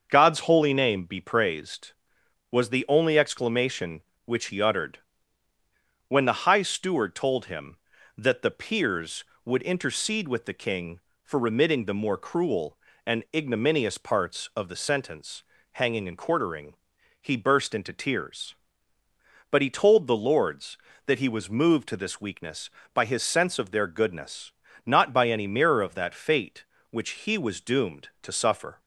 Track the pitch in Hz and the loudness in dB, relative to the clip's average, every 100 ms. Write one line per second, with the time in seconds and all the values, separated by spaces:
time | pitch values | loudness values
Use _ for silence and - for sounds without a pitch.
0 | _ 139 160 151 - 165 151 135 127 98 | _ 8 8 6 4 4 6 4 2 0
1 | 87 95 - 117 101 78 76 - - _ | -4 -10 -2 2 2 -2 -10 -16 -16 _
2 | _ _ _ _ _ 120 113 127 127 147 | _ _ _ _ _ 0 2 -2 4 4
3 | 165 151 143 - 120 120 127 - 85 82 | 6 4 4 0 0 0 -2 -4 -8 -10
4 | _ _ - 117 - 98 107 95 73 - | _ _ -6 -4 -4 0 2 0 -4 -12
5 | _ _ _ _ _ _ _ _ _ _ | _ _ _ _ _ _ _ _ _ _
6 | _ 139 131 110 - 202 185 - 185 165 | _ 2 2 2 4 4 2 -4 -2 0
7 | 101 - 135 131 - 82 71 - _ _ | -2 -2 -2 -2 -4 -12 -12 -20 _ _
8 | - - 120 123 107 - - 220 131 90 | -20 0 0 2 -2 -4 -4 0 0 -2
9 | 80 - - _ - 127 - 180 139 - | -6 -12 -14 _ -2 -2 0 -2 -2 -4
10 | - 214 165 120 - - 113 95 85 87 | -4 -4 -2 -4 -6 -8 -4 -4 -6 -14
11 | _ _ _ 143 117 113 160 139 104 101 | _ _ _ -2 0 2 2 2 -2 -2
12 | 107 95 - 170 175 98 76 _ _ _ | -2 -4 -4 -2 0 -2 -4 _ _ _
13 | - 117 - 160 143 110 135 160 107 - | -4 -4 -2 -6 -2 0 0 0 -2 -4
14 | - 110 87 - - - 92 90 - 143 | -2 -2 -2 -6 -10 -8 -8 -8 -4 -4
15 | - 78 - - _ _ _ - 123 113 | -4 -16 -16 -18 _ _ _ -4 -2 -2
16 | 92 82 - 165 98 80 73 _ _ _ | -6 -8 -2 -2 -2 -6 -14 _ _ _
17 | _ _ - 127 131 139 - 107 - 107 | _ _ -6 -2 2 2 0 -6 -8 -8
18 | 139 113 69 - - - _ _ _ _ | -4 -4 -6 -12 -16 -16 _ _ _ _
19 | _ _ _ _ _ 143 139 - 202 214 | _ _ _ _ _ 0 0 4 6 6
20 | 135 113 117 156 92 69 - - _ - | 4 0 4 2 2 -4 -16 -18 _ -12
21 | - 123 135 110 95 113 170 160 - 101 | -2 0 0 -2 -4 0 4 2 0 -8
22 | 92 - 104 - 82 76 - - - - | -8 -8 -10 -10 -14 -12 -16 -18 -4 -2
23 | 113 123 - 170 175 - 101 107 98 80 | 0 -2 0 0 0 -2 -4 -2 -2 0
24 | 110 85 67 - - _ _ - - 151 | 0 -2 -14 -16 -18 _ _ -14 2 2
25 | 190 127 120 110 98 110 165 127 95 - | 4 2 2 0 -2 0 2 2 0 -4
26 | 87 - - 151 98 - _ _ _ 117 | -6 -4 0 0 0 -14 _ _ _ -8
27 | - - - 214 120 92 - 131 101 71 | -8 -8 -4 -2 -2 -6 -2 0 0 -6
28 | - _ - - 113 104 73 - | -20 _ -10 0 0 0 -6 -14